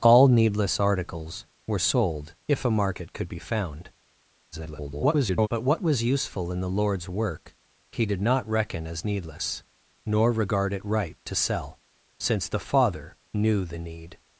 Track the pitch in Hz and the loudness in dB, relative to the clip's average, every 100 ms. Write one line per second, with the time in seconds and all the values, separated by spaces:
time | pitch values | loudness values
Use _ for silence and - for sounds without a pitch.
0 | 120 123 135 120 113 101 101 - 101 95 | 8 8 8 8 4 2 0 2 2 0
1 | 87 85 80 - - _ - 104 - 127 | -2 -8 -8 -12 -16 _ -4 -2 0 2
2 | 95 78 76 - - 139 123 107 98 92 | 0 -2 -8 -12 -4 0 2 2 0 -2
3 | 82 - 87 85 - 113 90 76 - _ | -10 -8 -6 -6 -4 -2 -2 -6 -14 _
4 | _ _ _ _ _ 82 78 73 71 71 | _ _ _ _ _ -12 -10 -8 -8 0
5 | 135 156 110 92 110 117 127 160 170 131 | 0 2 0 2 0 0 0 0 0 0
6 | 117 135 - - 87 90 92 98 104 95 | 0 -2 -2 -6 -4 -2 -2 0 0 -2
7 | 85 92 107 78 - _ _ _ _ - | -4 -4 -2 -4 -14 _ _ _ _ -4
8 | 107 95 104 131 110 110 110 82 82 85 | -2 0 2 0 0 -2 -2 -6 -6 -6
9 | 107 101 82 78 - - _ _ _ _ | -4 -4 -6 -8 -8 -10 _ _ _ _
10 | - 107 117 113 98 101 98 98 101 107 | 0 4 4 2 0 0 0 -2 -2 -2
11 | 85 - - - - 98 76 - _ _ | -2 -8 -8 -4 -2 -2 -4 -14 _ _
12 | _ _ - 107 - 104 - 139 120 80 | _ _ -2 -2 -2 -6 0 2 2 0
13 | 73 - _ 104 107 104 87 85 82 82 | -12 -18 _ 0 2 2 -2 -6 -8 -10
14 | 82 - _ | -14 -18 _